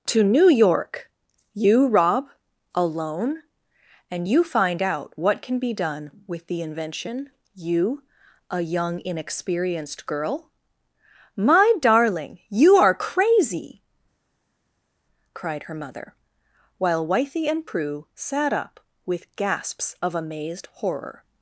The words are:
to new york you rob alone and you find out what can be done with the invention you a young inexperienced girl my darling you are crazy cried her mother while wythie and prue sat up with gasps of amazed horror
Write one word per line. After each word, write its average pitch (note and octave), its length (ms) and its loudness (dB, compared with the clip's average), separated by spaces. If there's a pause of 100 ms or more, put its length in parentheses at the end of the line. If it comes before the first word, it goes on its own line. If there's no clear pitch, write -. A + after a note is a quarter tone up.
to A3 160 2
new C4+ 260 6
york A3 600 2 (440)
you A3+ 340 4
rob G#3 400 2 (480)
alone F3 680 -4 (640)
and F3 180 -6
you C4 180 4
find F#3 380 0
out F3 360 -4
what F#3 260 0
can B3+ 160 -4
be A#3+ 140 -2
done D3+ 380 -4 (160)
with E3+ 200 -8
the E3+ 160 -4
invention D#3+ 680 -8 (220)
you F3 500 -2 (460)
a F3+ 120 -4
young E3+ 440 -4
inexperienced E3+ 1040 -6
girl D#3+ 420 -6 (880)
my F4+ 420 4
darling A3 600 2 (100)
you D#4+ 280 6
are G3 180 6
crazy F#4+ 880 0 (1500)
cried D#3 300 -8
her D#3+ 100 -12
mother D3 400 -12 (640)
while E3 280 0
wythie C#4 420 0
and D#4+ 180 -2
prue D3 520 -6
sat C#4+ 380 -4
up - 260 -6 (260)
with F3 300 -6
gasps - 680 -6
of F3 140 -4
amazed D#3+ 600 -8
horror - 500 -6 (180)